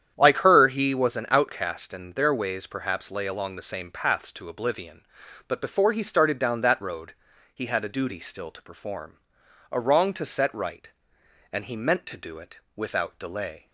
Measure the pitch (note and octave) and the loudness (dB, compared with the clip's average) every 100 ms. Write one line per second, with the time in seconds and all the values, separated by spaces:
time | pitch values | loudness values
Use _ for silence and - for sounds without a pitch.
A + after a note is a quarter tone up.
0 | _ - D3 C#3 F#3+ E3+ C3 C3 C3+ C3 | _ 6 6 8 8 8 8 4 0 2
1 | B2 A#2 A#2 C#3 D3 - F2 E2+ - F#2+ | 0 0 2 2 2 -4 -6 -6 -10 -12
2 | F2+ F2+ D3 C3 G2 F#2 - F#2+ F#2+ F#2+ | -8 -2 0 0 -2 -4 -8 -8 -4 -4
3 | - G2 G2 G2 G2 F#2 - F#2+ F2 - | -4 -4 -4 -4 -6 -6 -10 -10 -10 -4
4 | C#3+ G#2+ - - F2 E2 A#2 G#2+ E2+ D#2+ | -2 -2 -4 -14 -14 -4 -4 -4 -12 -18
5 | _ - - - _ B2 A#2+ - G3+ A3 | _ -20 -20 -20 _ -6 -2 2 2 2
6 | G3 F3 D#3 C3 B2 A#2+ B2 B2+ G2 E2 | 0 4 4 2 0 2 2 2 -2 -8
7 | E2 - _ _ _ - A#2 A#2 G#2 C3 | -12 -20 _ _ _ -12 -4 -4 -2 -4
8 | C3 F2+ - - E2 - - E2+ G#2+ F#2+ | -4 -6 -12 -12 -12 -14 -20 -14 -10 -10
9 | D#2+ _ _ _ _ _ _ B2+ A#2+ D3+ | -12 _ _ _ _ _ _ -4 4 4
10 | F#3+ F#3+ D3 - C#3 A2 F2+ E2 - _ | 4 -2 -6 -2 -2 -2 -6 -8 -20 _
11 | _ _ _ _ _ G2+ G2+ A2+ B2 F#3 | _ _ _ _ _ -8 -6 -4 -2 -2
12 | - F#2+ E2+ D#2+ E2+ - _ - G#2+ F#2+ | -4 -12 -12 -14 -16 -20 _ -8 -4 -2
13 | F2 _ F2+ G2 F#2+ D#2 _ | -4 _ -8 -6 -8 -10 _